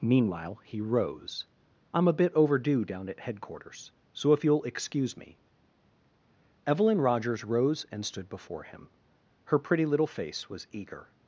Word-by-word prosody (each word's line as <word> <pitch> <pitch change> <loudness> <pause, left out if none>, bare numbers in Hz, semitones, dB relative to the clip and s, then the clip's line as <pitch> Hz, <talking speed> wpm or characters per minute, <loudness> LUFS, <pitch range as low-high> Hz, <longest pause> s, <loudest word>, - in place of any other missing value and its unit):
Meanwhile" 105 -9 +1
he 110 - -8
rose 115 +3 -2 0.5
"I'm 170 +1 +4
a 170 - +6
bit 180 +2 +3
overdue 145 -4 +4
down 95 -2 -9
at 95 - -9
headquarters; 115 -5 -12 0.2
so 145 +1 +4
if 150 - +2
you'll 150 -1 +4
excuse 130 +1 -3
me" - - -20 1.3
Evelyn 210 +7 +4
Rogers 120 -3 +1
rose 125 +7 +1
and 105 -1 -8
stood 95 -3 -7
before - - -12
him. - - -19 0.6
Her 150 - +3
pretty 160 +3 +1
little 150 +1 +2
face - - -7
was - - -12
eager. - - -13
130 Hz, 150 wpm, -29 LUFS, 110-150 Hz, 1.3 s, a